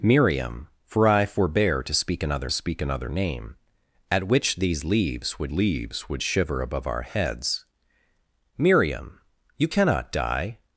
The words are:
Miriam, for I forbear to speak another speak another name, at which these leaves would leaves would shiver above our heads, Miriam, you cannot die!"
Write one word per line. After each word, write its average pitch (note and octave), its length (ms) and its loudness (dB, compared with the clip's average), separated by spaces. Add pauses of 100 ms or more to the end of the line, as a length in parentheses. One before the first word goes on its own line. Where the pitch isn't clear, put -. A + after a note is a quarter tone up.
Miriam, D2 640 2 (180)
for A2 220 4
I G#2 180 6
forbear F2 580 0
to - 100 -6
speak - 300 -2
another C#2 260 -4
speak D#2+ 320 -4
another C2 280 -4
name, C2+ 480 -4 (540)
at F#2 160 0
which B2 300 0
these F2 280 0
leaves E2 540 0
would C#2 140 -4
leaves D2+ 580 -2
would C2+ 140 -4
shiver D2 380 0
above C2 260 -4
our A#1+ 160 -4
heads, A#1+ 640 -6 (920)
Miriam, G#2+ 640 2 (360)
you D#3+ 120 0
cannot D#3+ 460 0
die!" C#2 460 -2 (200)